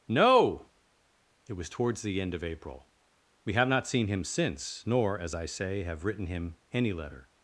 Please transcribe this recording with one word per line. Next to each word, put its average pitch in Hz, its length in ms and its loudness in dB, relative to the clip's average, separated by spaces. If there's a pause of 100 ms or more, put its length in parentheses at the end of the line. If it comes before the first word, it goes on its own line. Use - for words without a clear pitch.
"No! 160 600 6 (800)
It 117 40 -8
was 87 160 -8
towards 120 320 -2
the 95 200 -2
end 90 120 -2
of 87 100 -4
April. 80 440 -10 (560)
We 107 100 -2
have 123 140 6
not 131 200 2
seen 117 200 2
him 98 160 0
since, - 600 -4
nor, 107 340 2
as 85 140 -4
I 82 140 -6
say, 98 360 -4
have 82 220 -6
written 101 220 -2
him 85 320 -6 (140)
any 123 200 0
letter." 71 380 -10 (140)